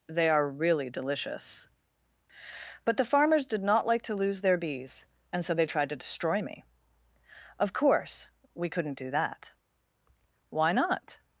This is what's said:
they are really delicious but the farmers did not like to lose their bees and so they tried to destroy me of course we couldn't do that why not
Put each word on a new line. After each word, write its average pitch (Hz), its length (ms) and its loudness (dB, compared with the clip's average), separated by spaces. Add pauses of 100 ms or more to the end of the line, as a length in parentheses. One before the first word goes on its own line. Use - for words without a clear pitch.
they 160 220 2
are 151 180 4
really 143 420 0
delicious - 760 -6 (1160)
but 226 120 2
the 269 80 2
farmers 294 400 4
did 208 180 -4
not 202 220 2
like 233 180 2
to 220 120 -4
lose 196 260 -2
their 185 160 4
bees 139 480 -6 (260)
and 180 140 -2
so 180 80 0
they 165 120 4
tried 147 240 -2
to 147 60 -4
destroy 170 460 -2
me - 220 -10 (960)
of 202 140 0
course 196 540 2 (280)
we 170 140 -4
couldn't 151 280 -4
do 131 140 -6
that - 420 -4 (960)
why 156 240 0
not - 460 -2 (220)